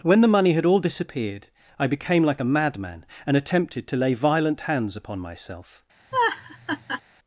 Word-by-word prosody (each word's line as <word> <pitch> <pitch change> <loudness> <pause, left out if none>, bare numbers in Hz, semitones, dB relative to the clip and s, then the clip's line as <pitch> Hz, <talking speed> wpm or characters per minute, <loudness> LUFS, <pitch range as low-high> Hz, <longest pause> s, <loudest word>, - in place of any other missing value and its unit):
When 185 +6 +6
the 235 - +7
money 195 -5 +5
had 165 +1 +1
all 190 +3 +6
disappeared, 135 - -5 0.3
I 140 - 0
became 165 +5 +1
like 145 -3 +1
a 130 - -3
madman, 110 - -2 0.2
and 140 - +2
attempted 140 -3 -1
to 135 - -2
lay 130 0 +2
violent 150 +4 +1
hands 120 -11 -3
upon 105 -1 -10
myself. 90 +1 -13
145 Hz, 155 wpm, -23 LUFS, 110-165 Hz, 0.3 s, the